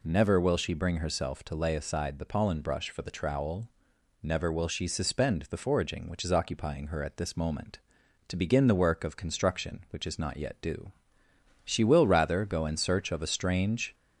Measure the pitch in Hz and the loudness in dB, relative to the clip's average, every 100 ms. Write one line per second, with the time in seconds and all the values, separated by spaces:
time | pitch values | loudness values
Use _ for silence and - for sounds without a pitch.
0 | 82 87 104 95 90 87 - 80 90 85 | 0 2 4 6 4 2 -2 -2 -2 -2
1 | 80 - 67 69 - 80 82 78 - 78 | -4 -4 -4 -6 -8 -2 0 -2 -4 -4
2 | 73 71 73 104 107 78 71 67 - - | -4 -6 -4 0 0 0 -2 -4 -6 -10
3 | 76 - 76 73 73 90 117 _ _ _ | -10 -6 -4 -2 -4 -6 -10 _ _ _
4 | _ _ 78 80 85 80 82 - 90 - | _ _ -2 0 0 0 -2 -2 -4 -2
5 | 95 - 135 87 - - 127 139 80 80 | -2 0 0 0 -4 -8 -2 0 -2 -6
6 | 82 87 87 87 - 85 80 71 71 80 | -10 -8 0 0 0 -6 -6 -6 -6 -6
7 | 71 - 87 - 82 76 - - _ _ | -6 -6 -6 -2 -4 -4 -8 -18 _ _
8 | _ _ _ 87 85 127 135 95 87 82 | _ _ _ -4 4 6 6 6 4 4
9 | 82 - 85 - 95 - - - - - | -4 -6 -8 0 0 0 -10 -10 -12 -8
10 | 82 76 78 71 73 - 85 - - - | -6 -4 -4 -4 -8 -4 -6 -6 -10 -20
11 | _ _ _ _ _ _ - - 113 165 | _ _ _ _ _ _ -6 2 6 6
12 | 123 85 78 87 104 82 80 80 - 92 | 8 6 6 0 0 -2 -2 -2 0 0
13 | - 82 80 - 92 90 98 117 - _ | 0 -6 -4 -2 0 2 2 0 -4 _
14 | _ _ | _ _